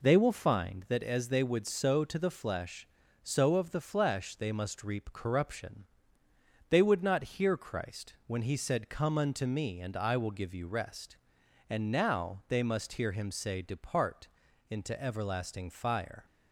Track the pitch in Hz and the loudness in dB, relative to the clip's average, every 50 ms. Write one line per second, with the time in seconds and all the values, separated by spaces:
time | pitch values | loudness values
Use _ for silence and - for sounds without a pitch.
0 | 127 131 160 196 226 247 208 - - 160 120 95 87 92 95 92 95 - 120 120 | 8 10 8 10 8 6 2 4 2 4 4 4 0 -4 -8 -10 -4 -2 -2 -2
1 | - - 120 123 120 120 131 131 131 123 120 113 101 - - - - 135 135 151 | 0 0 -2 -2 0 2 2 2 2 2 0 -2 -2 -4 -4 0 2 4 4 4
2 | 156 - - 160 170 180 - - - 113 95 90 87 87 - - - _ _ _ | 2 0 -2 -2 -2 -2 -2 -2 -2 -2 -2 -2 -4 -6 -10 -14 -16 _ _ _
3 | _ _ _ _ _ - - - 135 143 170 185 180 170 - 170 - - - 202 | _ _ _ _ _ -2 2 4 6 6 4 2 0 0 -6 -6 -6 -2 0 2
4 | 208 160 101 95 - - - _ 110 107 110 107 107 98 - - - 104 101 104 | 2 2 2 -2 -4 -8 -8 _ -4 -2 0 0 -2 -4 -4 -6 -4 -4 -4 -4
5 | _ - - - - 117 120 139 147 - - - - - - 107 98 _ _ _ | _ -10 -14 -6 -2 0 0 0 0 -2 -8 -14 -14 -14 -14 -16 -20 _ _ _
6 | _ _ _ _ _ _ _ _ _ _ _ _ - _ 160 175 196 208 208 180 | _ _ _ _ _ _ _ _ _ _ _ _ -2 _ 6 6 8 6 4 4
7 | 180 202 185 156 135 - - - 190 190 185 - - - - 85 - - - - | 4 0 0 0 -2 -6 -4 0 0 0 0 0 -4 -6 -6 -6 -6 -6 -12 -16
8 | - - - _ _ - 117 120 110 123 143 127 - - 131 117 107 _ - - | -16 -16 -20 _ _ -4 -2 -2 0 0 -2 -2 0 0 0 -2 -2 _ -4 -2
9 | 151 156 156 151 147 143 131 - 139 123 127 151 156 113 90 87 90 92 95 92 | 0 2 2 2 2 0 0 -2 -2 0 0 0 -2 -4 -4 -6 -8 -6 -4 -2
10 | 101 113 123 127 113 110 101 101 98 87 92 90 87 85 104 117 - - - - | 0 2 2 2 0 -2 -2 -4 -6 -4 -4 -8 -6 -2 -2 -4 -4 -4 -10 -16
11 | - - - _ _ _ _ _ _ _ _ _ _ _ 110 110 107 107 113 147 | -16 -16 -20 _ _ _ _ _ _ _ _ _ _ _ -2 -2 0 0 2 2
12 | 208 233 143 92 85 90 98 98 - _ 127 123 120 117 113 107 - - - - | 2 2 0 0 -2 -4 -8 -12 -6 _ 0 0 0 0 0 -2 -4 -6 -4 -2
13 | 120 107 92 110 104 101 - - - 110 95 92 90 - 98 - - - - 170 | -2 -2 -2 -2 -4 -4 -6 -6 -4 -4 -4 -4 -6 -8 -10 -10 -8 -2 0 0
14 | 135 92 - - - - _ _ _ _ _ _ _ _ 113 107 95 - 113 120 | 0 0 -2 -10 -20 -20 _ _ _ _ _ _ _ _ -8 -8 -4 -6 -6 -4
15 | 139 131 110 110 107 98 95 92 87 - - 98 90 87 - - - 120 117 110 | -4 -6 -4 -4 -4 -2 -2 -4 -4 -6 -8 -8 -8 -8 -10 -6 -4 -2 -2 -2
16 | 87 - - - - _ _ _ _ _ | -4 -8 -14 -18 -20 _ _ _ _ _